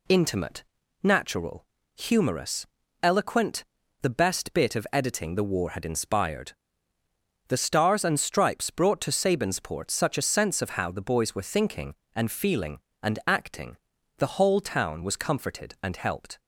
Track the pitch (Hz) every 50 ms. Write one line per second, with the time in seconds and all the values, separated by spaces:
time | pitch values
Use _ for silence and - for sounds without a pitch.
0 | _ _ 190 185 165 - - 101 78 - - - - _ _ _ _ _ _ _
1 | - 190 202 170 - - - 98 82 - - - _ _ _ _ _ _ _ -
2 | - - 233 226 180 120 85 73 65 - - - - _ _ _ _ _ _ _
3 | - 175 180 208 196 - - 240 214 - - - - _ _ _ _ _ _ _
4 | - 135 117 - 170 185 180 - - - _ 175 135 110 - 113 104 - - 143
5 | 131 127 - - - 78 87 104 104 101 95 90 87 80 - - 82 82 80 -
6 | - _ 107 104 95 80 76 62 69 - - _ _ _ _ _ _ _ _ _
7 | _ _ _ _ _ _ _ _ _ - 131 123 - - - 160 160 180 208 208
8 | - 170 165 143 - - - 208 185 131 82 - - - _ - 165 202 196 -
9 | - 151 131 - - 190 175 143 117 95 92 - - - 82 73 78 - - -
10 | 175 160 - 151 - - - 214 214 202 175 - 120 - - - 92 87 90 101
11 | 98 - 127 120 113 - - 101 98 - - 202 214 - - - 71 69 - _
12 | _ _ _ 113 117 113 - - - 202 180 113 87 76 73 - _ _ _ _
13 | - 107 107 - - - 190 - - - - - 71 60 - _ _ _ _ _
14 | _ _ _ _ 139 131 - - 196 196 196 202 - - - 143 110 82 78 80
15 | 87 98 - - - - 151 123 - 107 - - - - - _ - 95 90 -
16 | - 107 85 - - - - - _